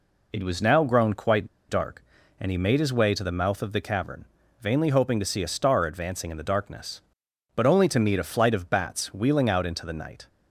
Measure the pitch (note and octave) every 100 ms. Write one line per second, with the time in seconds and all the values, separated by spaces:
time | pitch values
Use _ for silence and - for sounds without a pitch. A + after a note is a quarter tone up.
0 | _ _ _ - F#2 F2 G#2+ D3+ C#3+ B2
1 | A2 G2+ - G#2+ - _ _ F#2+ D2 -
2 | _ _ _ _ G2 F2+ F#2 C3+ D3+ B2
3 | G#2+ G2+ F2+ F2 F#2 G2+ G#2+ G#2 - G2+
4 | E2 - - _ _ _ G#2 C3+ D#3+ C3+
5 | B2+ A2+ G2 G#2 E2+ - C3+ B2 E2 F2+
6 | E2+ F#2 E2+ D#2+ D#2 G2 - - - -
7 | _ _ _ _ _ - A#2+ F#3+ F#3+ B2
8 | G#2+ F#2+ E2+ - A#2 G#2+ F2 G2+ E2+ -
9 | - F#2+ B2 D3 A#2+ F#2 F2 E2 E2 D#2+
10 | D2+ - - _ _